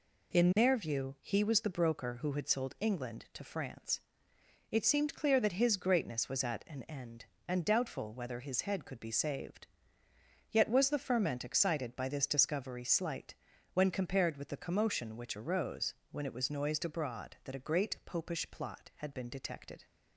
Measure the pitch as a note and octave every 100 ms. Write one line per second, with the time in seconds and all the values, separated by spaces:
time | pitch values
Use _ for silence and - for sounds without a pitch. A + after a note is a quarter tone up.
0 | _ _ _ F3 F3+ G3 B3 B3+ D#3 C#3
1 | C3+ C#3 - G3+ G#3 A3+ G#3 F3 E3 D#3
2 | B2 A#2+ D3+ C#3+ C3+ - C3 - A3 F3+
3 | B2+ A2+ - - - E3 C#3 - - -
4 | _ _ _ _ _ _ _ G#3+ - C#4+
5 | D4 - D4 C4+ G#3 F3+ A#3+ G3+ F#3 F3+
6 | - A2+ - C3+ B2 A2+ - C#3+ - C#3+
7 | B2 A#2 - _ - F3+ E3 A3 B3 -
8 | G#2+ A#2+ B2 B2 C3+ B2 - G3 - C3+
9 | A2+ - D#3 C#3 C2+ - - _ _ _
10 | _ _ _ _ _ A3 - B3 C4+ D4
11 | - A#3+ F3+ B2 B2 - F#3+ D3+ A#2+ -
12 | C3 C#3+ - C#3+ - C#3+ B2+ B2 A#2+ -
13 | F3+ C3+ - - _ _ _ - F#3+ F#3
14 | F#3 G3 E3+ C#3+ C#3 C#3 - F#3 A3 -
15 | A2 A2+ A#2+ - B2 F#3 A#2 C#2 - -
16 | _ D3 C#3+ - B2+ D3 D3 D#3 E3+ E3+
17 | C#3+ A2+ D#2+ - - C3 - E3 G#3+ -
18 | - E3+ - E3+ - - B2+ - - -
19 | D3 C3 A#2+ C3+ - - - - - _
20 | _